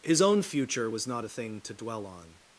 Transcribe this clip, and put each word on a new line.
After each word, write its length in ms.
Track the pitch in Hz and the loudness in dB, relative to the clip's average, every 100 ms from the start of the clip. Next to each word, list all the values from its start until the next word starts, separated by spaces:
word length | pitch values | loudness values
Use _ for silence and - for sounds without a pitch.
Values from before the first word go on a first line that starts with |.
His 180 | 151 160 | 2 6
own 200 | 190 208 | 6 6
future 480 | 190 147 131 127 113 | 2 -2 0 -2 -2
was 180 | 113 | -4
not 200 | 127 120 | -4 -6
a 60 | 110 | -6
thing 340 | - 113 107 | -8 -8 -10
to 120 | - | -12
dwell 300 | 107 113 110 98 | -10 -8 -8 -8
on. 340 | 90 82 82 _ | -12 -18 -20 _